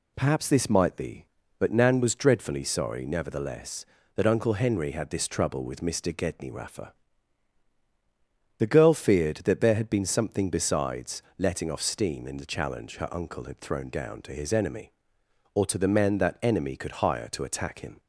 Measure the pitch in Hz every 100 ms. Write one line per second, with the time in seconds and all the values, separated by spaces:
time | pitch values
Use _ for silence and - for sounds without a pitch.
0 | _ - 135 151 - 139 - 101 87 -
1 | 64 60 - _ _ _ 95 110 123 127
2 | 120 - 139 120 - 69 69 - 62 60
3 | 65 82 69 71 69 58 - - - _
4 | _ - 107 113 110 101 127 104 73 76
5 | 73 80 - - 80 67 64 69 85 -
6 | 87 80 85 - 65 - 113 - - _
7 | _ _ _ _ _ _ _ _ _ _
8 | _ _ _ _ _ _ 110 156 160 151
9 | - 92 78 76 - 92 113 107 110 104
10 | 95 - 113 - 98 82 - 82 67 62
11 | 62 - _ - 92 87 82 73 - -
12 | 98 67 64 69 69 - 71 60 57 -
13 | - 87 82 - 65 - - 69 65 73
14 | 58 55 - 73 73 110 90 64 - _
15 | _ _ _ _ _ 101 98 92 95 104
16 | 101 101 90 - 120 101 69 65 - -
17 | 95 62 58 - 67 - 85 - - -